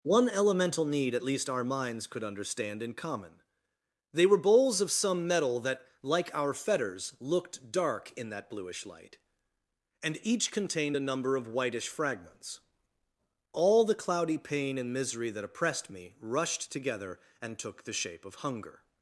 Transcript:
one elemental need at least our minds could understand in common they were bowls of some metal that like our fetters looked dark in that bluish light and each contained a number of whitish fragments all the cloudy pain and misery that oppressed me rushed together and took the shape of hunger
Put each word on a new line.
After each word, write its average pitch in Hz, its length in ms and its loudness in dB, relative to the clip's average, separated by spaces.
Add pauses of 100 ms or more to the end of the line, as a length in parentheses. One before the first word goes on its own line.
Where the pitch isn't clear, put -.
one 233 260 6
elemental 185 560 4
need 143 280 2
at 120 80 0
least 135 300 -2
our 127 140 0
minds 123 420 -2
could 110 180 -6
understand 104 580 -6
in 117 120 -6
common 104 480 -8 (720)
they 170 120 6
were 202 120 8
bowls 220 420 6
of 190 100 2
some 180 380 0
metal 139 320 2
that 131 220 -2 (200)
like 165 320 0
our 143 200 0
fetters 110 680 -2
looked 139 500 -4
dark 147 460 -2
in 117 140 -8
that 101 180 -10
bluish 92 380 -10
light 85 320 -18 (840)
and 156 200 -4
each 220 300 0
contained 156 440 0
a 139 60 0
number 135 360 0
of 120 120 -4
whitish 120 400 -2
fragments - 720 -6 (960)
all 208 320 6
the 208 100 2
cloudy 170 420 0
pain 139 400 -2
and 123 160 -4
misery 120 380 -4
that 101 120 -6
oppressed - 460 -4
me 90 300 -16
rushed 127 520 -4
together 110 480 -6 (220)
and 113 160 -8
took - 280 -12
the 110 80 -8
shape 87 300 -6
of 98 120 -14
hunger 110 480 -8 (180)